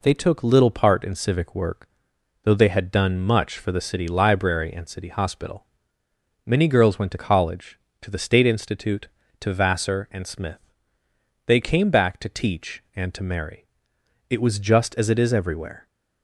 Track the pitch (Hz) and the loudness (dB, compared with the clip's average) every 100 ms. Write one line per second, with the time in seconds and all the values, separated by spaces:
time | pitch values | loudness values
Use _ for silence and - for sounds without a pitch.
0 | 139 143 175 156 120 131 123 - 107 92 | 0 2 0 0 4 4 4 4 2 2
1 | - 92 - 87 87 92 90 - _ _ | -2 -6 -4 -4 -4 -6 -6 -8 _ _
2 | _ _ _ _ 107 101 107 95 92 101 | _ _ _ _ 0 4 4 2 0 0
3 | 95 92 92 117 - - - 90 - 90 | 2 0 0 0 0 -8 -6 -6 -6 -6
4 | 85 90 104 98 92 82 80 87 82 - | -4 2 2 2 0 -2 -4 -10 -14 -14
5 | 87 - 95 - - - _ _ _ _ | -10 -4 -4 -6 -12 -14 _ _ _ _
6 | _ _ _ _ - 127 165 131 110 - | _ _ _ _ -2 0 4 6 4 4
7 | 98 - - 98 82 87 - _ _ _ | -6 -6 2 2 2 -6 -16 _ _ _
8 | - 98 - 123 123 110 - 104 110 101 | -12 -10 2 4 4 0 -6 -6 -4 -6
9 | - _ _ _ 107 92 92 92 - 95 | -8 _ _ _ -6 0 0 0 -2 -6
10 | 101 95 92 - 85 - _ _ _ _ | -6 -12 -14 -10 -10 -12 _ _ _ _
11 | _ _ _ _ - 120 - 165 208 135 | _ _ _ _ 0 0 2 0 2 2
12 | 92 - - - 113 85 - - _ - | 0 -4 -14 -6 -4 -4 -10 -18 _ -8
13 | 90 - 92 87 76 - _ _ _ _ | -8 -6 -6 -6 -6 -14 _ _ _ _
14 | _ _ _ 117 120 104 98 113 - - | _ _ _ -2 0 -2 2 2 2 -4
15 | 107 113 120 117 90 78 80 - _ _ | 0 0 2 0 -2 -6 -10 -16 _ _
16 | _ _ | _ _